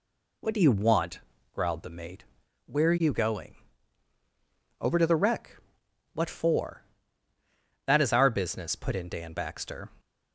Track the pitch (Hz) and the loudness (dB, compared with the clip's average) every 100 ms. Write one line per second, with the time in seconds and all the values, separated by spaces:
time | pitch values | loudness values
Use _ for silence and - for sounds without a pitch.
0 | _ _ _ _ - 220 160 98 110 101 | _ _ _ _ -4 4 4 6 4 4
1 | 85 - _ _ _ - 87 80 82 82 | 2 -8 _ _ _ -2 -2 -2 -8 -10
2 | 85 92 - _ _ _ - 135 165 170 | -12 -12 -20 _ _ _ -8 0 0 2
3 | 160 120 110 104 - - _ _ _ _ | 0 2 0 -2 -10 -20 _ _ _ _
4 | _ _ _ _ _ _ _ _ 123 170 | _ _ _ _ _ _ _ _ -2 2
5 | 165 160 208 233 - - _ _ _ _ | 2 4 2 0 -8 -20 _ _ _ _
6 | _ - 165 - 170 147 - - _ _ | _ -6 -4 0 2 2 -2 -12 _ _
7 | _ _ _ _ _ _ _ _ - 147 | _ _ _ _ _ _ _ _ 0 2
8 | 135 123 135 107 90 - 85 - - 95 | 4 4 4 2 -4 -6 -8 -6 -4 -4
9 | 87 85 82 82 80 - - 71 101 - | -4 -8 -6 -6 -8 -8 -12 -10 -12 -16
10 | _ _ _ | _ _ _